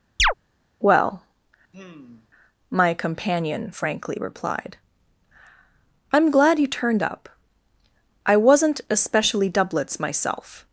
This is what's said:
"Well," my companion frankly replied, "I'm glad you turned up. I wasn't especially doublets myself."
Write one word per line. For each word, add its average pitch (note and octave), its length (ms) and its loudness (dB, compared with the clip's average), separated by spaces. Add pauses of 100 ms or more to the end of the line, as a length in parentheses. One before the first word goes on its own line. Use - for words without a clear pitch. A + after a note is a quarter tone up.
(800)
"Well," F#3+ 460 2 (1400)
my F3+ 220 2
companion E3 800 -4
frankly - 480 -6
replied, - 600 -8 (1300)
"I'm D#4 200 4
glad D4 280 4
you D4 80 2
turned A#3 360 -2
up. - 260 -6 (960)
I G#3 140 4
wasn't C#4+ 500 4
especially G3+ 600 0
doublets F3 500 -2
myself." - 640 -6 (100)